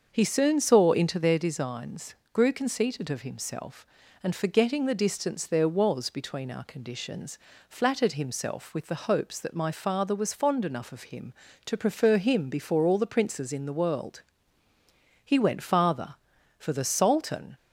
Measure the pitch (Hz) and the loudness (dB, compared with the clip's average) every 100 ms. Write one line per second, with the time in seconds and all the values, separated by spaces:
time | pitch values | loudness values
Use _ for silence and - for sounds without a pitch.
0 | _ - 202 - 285 302 - 226 170 - | _ 2 2 4 4 4 8 8 8 4
1 | 170 185 165 165 170 147 131 120 131 - | 2 2 2 2 0 -2 -4 -6 -10 -12
2 | - - _ - 247 269 269 - 233 - | -14 -18 _ 2 2 2 -6 -2 -4 -4
3 | 160 135 127 120 - - - - - _ | -8 -6 -8 -10 -10 -8 -12 -16 -20 _
4 | - _ 190 - 202 220 233 294 262 208 | -20 _ -6 -2 2 4 4 0 -2 0
5 | 208 - 180 - - 160 160 175 208 131 | 0 0 -6 -6 -2 2 2 2 0 0
6 | - 143 - 139 127 127 127 139 120 123 | -6 -8 -8 -8 -8 -10 -12 -14 -12 -10
7 | - 190 262 - - - _ - 247 269 | -10 -10 -12 -16 -20 -20 _ -2 0 2
8 | 220 139 135 - - - - 156 - 165 | 0 0 -6 -4 -6 -8 -8 -10 -8 -8
9 | - 175 - - - 165 160 156 196 190 | 0 0 0 -10 -8 -4 -4 -2 -4 -2
10 | 196 208 208 - 285 277 185 123 - 127 | -2 -2 -4 0 0 0 -2 -6 -10 -16
11 | - 123 123 - - - - 220 214 - | -14 -14 -14 -16 -20 -18 -8 -2 -2 4
12 | 220 214 202 247 135 143 - 160 165 196 | 4 6 4 0 0 -6 0 2 4 2
13 | 220 - - - 127 139 139 143 175 143 | 2 0 0 -4 -8 -6 -6 -2 -2 -2
14 | - - _ _ _ _ _ _ _ _ | -6 -14 _ _ _ _ _ _ _ _
15 | _ _ _ 277 208 - - 180 175 135 | _ _ _ 4 4 0 0 2 4 0
16 | - - _ _ _ _ - 139 131 - | -8 -14 _ _ _ _ -4 -2 -2 2
17 | 196 302 - - - 139 _ | 4 4 0 -8 -10 -18 _